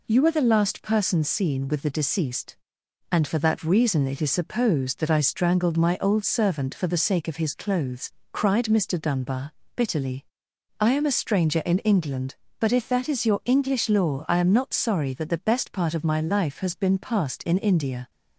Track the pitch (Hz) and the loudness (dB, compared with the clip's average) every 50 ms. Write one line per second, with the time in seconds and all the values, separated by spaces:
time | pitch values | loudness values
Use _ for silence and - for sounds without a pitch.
0 | _ - 220 247 285 330 - 320 262 233 226 214 208 - - - - - 220 214 | _ 2 2 4 4 4 2 2 2 4 4 4 2 0 -4 -10 -4 0 0 0
1 | 196 - - 160 151 - - - 202 160 139 131 135 131 151 143 - 151 - 156 | 0 2 0 0 0 0 -2 -2 0 0 0 -2 -2 -2 -4 -2 -2 -2 -2 -2
2 | 147 - - 208 156 127 123 - - - - _ _ _ _ _ _ _ _ _ | -4 -2 -2 -2 -2 -2 -4 -8 -10 -12 -20 _ _ _ _ _ _ _ _ _
3 | _ _ - 165 151 - - 156 147 160 - - - 156 180 220 247 220 - 151 | _ _ 0 0 2 0 0 0 2 0 0 0 0 2 2 4 4 2 2 0
4 | 139 135 135 - 156 143 - - 165 _ - 220 247 233 170 139 131 131 - - | 0 0 -2 -2 -2 -2 -2 -2 -4 _ -2 0 2 2 2 2 0 -2 -4 -4
5 | 160 147 160 151 151 - - - 180 175 180 180 180 175 160 165 165 170 180 - | 0 2 2 2 2 -2 -2 0 0 2 2 2 2 0 2 2 2 2 0 0
6 | - 196 208 220 202 - - - 220 202 160 143 131 131 - - - 160 175 165 | 0 0 0 0 -2 -2 0 0 0 0 0 -2 -4 -4 -4 -4 -2 -2 0 -2
7 | - - 196 175 - - 151 - 165 147 - - - 208 196 175 143 127 123 123 | 0 0 0 0 -2 -4 -4 -4 -4 -4 -4 -6 -4 -2 0 0 0 -2 -4 -8
8 | - - - - - _ - - - 202 196 226 233 220 214 220 - - - 160 | -10 -14 -16 -20 -20 _ -6 0 0 2 2 2 2 2 2 2 2 0 -4 -2
9 | - 156 139 131 123 - 131 131 135 147 _ - - - _ - 240 - - 151 | 0 0 -2 0 -2 -4 -4 -6 -6 -8 _ -18 -20 -12 _ -4 -4 -2 -2 -4
10 | 135 131 127 135 _ _ _ _ _ _ _ _ _ _ _ _ 214 226 262 285 | -2 -2 -6 -8 _ _ _ _ _ _ _ _ _ _ _ _ 2 2 2 2
11 | 294 294 254 - - - 220 185 165 156 - 165 - 175 170 190 - 214 202 185 | 0 0 0 -2 -2 0 2 2 2 2 0 -2 0 0 0 0 2 2 2 2
12 | 147 147 135 131 131 131 - _ _ - - _ 220 208 240 247 - - 247 247 | 2 -2 -4 -4 -6 -6 -8 _ _ -20 -6 _ 0 0 0 0 0 0 -2 -2
13 | 254 - 285 - - 226 202 - _ - 254 277 262 269 269 240 - - 208 202 | -2 -2 -4 -2 0 0 0 0 _ 2 2 2 2 0 -2 -2 0 2 2 2
14 | 180 160 139 135 - - 175 175 175 180 196 247 262 _ - - - 233 202 165 | 2 0 -2 -4 -2 0 0 2 4 4 4 2 2 _ -6 -4 -2 -2 0 0
15 | 143 135 131 - 160 160 170 160 _ 214 233 254 - - - 196 175 160 160 160 | 0 -2 -2 -4 -2 -2 -2 -2 _ 0 0 0 -2 -6 -4 -2 -2 0 0 0
16 | 160 160 156 156 156 160 202 156 - 147 - - - 185 - _ 196 185 196 190 | 0 0 0 0 0 0 0 0 0 -2 -4 -4 -6 -6 -4 _ 0 0 0 0
17 | - - 233 208 156 131 - - - 170 170 190 - 214 190 160 143 131 127 123 | -2 -2 -2 -2 -2 -2 -4 -6 -2 0 0 2 2 2 2 2 0 -2 -4 -6
18 | 123 _ _ _ _ _ _ | -8 _ _ _ _ _ _